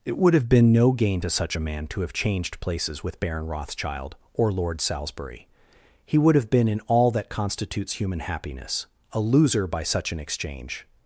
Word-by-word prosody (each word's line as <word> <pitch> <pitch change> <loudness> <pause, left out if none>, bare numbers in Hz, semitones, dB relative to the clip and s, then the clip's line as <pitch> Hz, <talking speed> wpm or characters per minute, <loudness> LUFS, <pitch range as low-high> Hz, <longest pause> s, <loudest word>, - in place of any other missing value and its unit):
It - - -5
would 180 -2 +5
have 135 -8 +4
been 120 -2 +8
no 120 +3 +6
gain 105 -7 0
to - - -4
such - - -1
a - - -3
man 75 -1 -5
to 95 - -6
have 90 - -5
changed 95 -5 -3
places 85 -4 -4
with - - -7
Baron 80 -1 -4
Rothschild 70 -3 -7 0.2
or 110 -3 +2
Lord 85 -3 -3
Salisbury. - - -5 0.6
He 155 - +2
would 160 +1 +6
have 120 -7 +2
been 120 -3 +4
in 105 0 -2
all 120 +2 +4
that 110 -3 -4
constitutes 100 -1 -4
human 95 -7 -4
happiness 75 -6 -6 0.3
a - - -2
loser 115 -2 +4
by - - -5
such - - -1
an 80 - -6
exchange. 70 -3 -7
100 Hz, 195 wpm, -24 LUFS, 80-115 Hz, 0.6 s, been